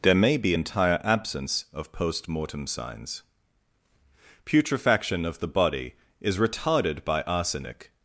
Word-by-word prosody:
There 95 Hz, -, +7 dB
may 110 Hz, +10 st, +6 dB
be 90 Hz, -10 st, +2 dB
entire 85 Hz, +2 st, +2 dB
absence 110 Hz, -11 st, 0 dB
of -, -, -9 dB
post 85 Hz, -1 st, -3 dB
mortem 75 Hz, -3 st, -6 dB
signs. -, -, -7 dB, 1.2 s
Putrefaction 110 Hz, -, +3 dB
of 85 Hz, -1 st, -6 dB
the -, -, -3 dB
body 65 Hz, -2 st, 0 dB, 0.3 s
is 100 Hz, -2 st, 0 dB
retarded 115 Hz, -, +1 dB
by -, -, 0 dB
arsenic. 85 Hz, -7 st, -4 dB
90 Hz, 125 wpm, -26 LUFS, 80-110 Hz, 1.2 s, There